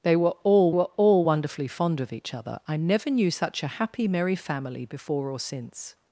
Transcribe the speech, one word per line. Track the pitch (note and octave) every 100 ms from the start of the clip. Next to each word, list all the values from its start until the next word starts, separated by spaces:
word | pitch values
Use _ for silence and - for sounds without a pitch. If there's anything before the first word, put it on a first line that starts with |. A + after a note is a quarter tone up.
They | F3
were | E3 E3+ -
all | G3+ G3+ F3+
were | F3 F3 -
all | G#3 F#3+
wonderfully | E3+ D3+ D3 - C3+
fond | - E3+ D3+
of | B2+
each | A2+ -
other; | B2 A2+ A2+ -
I | D#3
never | E3 G#3+ D4+
knew | C4 F#3
such | - E3 -
a | C#3+ -
happy, | A3+ - A3
merry | F3+ F3+
family | F#3 - C#3+ C3 B2+
before | A#2+ C#3 - C#3+ C#3
or | C3+
since. | - C#3 A#2 - - _ _